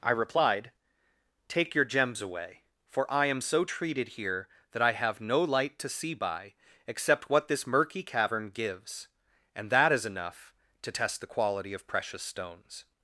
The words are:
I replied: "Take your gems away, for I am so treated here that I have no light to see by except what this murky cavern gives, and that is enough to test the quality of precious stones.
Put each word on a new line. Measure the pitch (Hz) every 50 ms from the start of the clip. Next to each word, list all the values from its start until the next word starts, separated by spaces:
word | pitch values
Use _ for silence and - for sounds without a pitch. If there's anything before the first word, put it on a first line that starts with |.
| -
I | 120
replied: | 120 113 113 - - 165 156 120 104 101 117 123 _ _ _ _ _ _ _ _ _ _ _ _ _ _ _
"Take | _ - 170 170 - -
your | 151 135
gems | 113 123 135 131 123 117 101
away, | 104 95 90 87 85 90 92 - _ _ _ _ _
for | _ - 131 135 -
I | 135 143 143
am | 143 135 131
so | - - - 160 175
treated | 175 - - 175 165 147 131 123 -
here | - - 104 95 92 92 95 _ _ _ _ _
that | - 117
I | 117 117 110
have | 98 120 113 104 -
no | 110 107 123 151
light | 175 156 135 131 135 143 _ -
to | - 135
see | - - - 165 156
by | 104 104 87 82 82 98 101 _ _ _ _ - _ _
except | - 117 - - - 147 - - -
what | 139 151 -
this | - 147 135 -
murky | 127 123 139 156 - - 190 180
cavern | - - 120 107 101 117 110 107 101
gives, | 92 - 113 104 95 92 _ - - - - _ _ _ _ _ _ _ _ _ _
and | - 107 104
that | 123 131 147 160
is | 147 120 104
enough | 107 98 95 87 87 - - - - _ _ _ _ _ _
to | - 123
test | - - 120 107 - -
the | 117
quality | - - - 110 104 98 98 95 98 98
of | 92 -
precious | - - 98 - - - 95
stones. | - - - - 92 87 85 90 _ _ - - - _ _ _